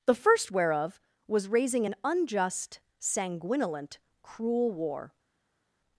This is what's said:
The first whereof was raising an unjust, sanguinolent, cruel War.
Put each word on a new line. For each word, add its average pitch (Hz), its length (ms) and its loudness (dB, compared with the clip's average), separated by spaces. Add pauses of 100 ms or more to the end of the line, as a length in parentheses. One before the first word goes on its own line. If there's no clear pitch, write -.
The 247 80 4
first 440 360 4
whereof 165 480 2 (280)
was 208 200 0
raising 233 380 2
an 202 120 -2 (100)
unjust, 240 760 -2 (180)
sanguinolent, 180 1000 -4 (240)
cruel 233 480 -2
War. 151 420 -6 (880)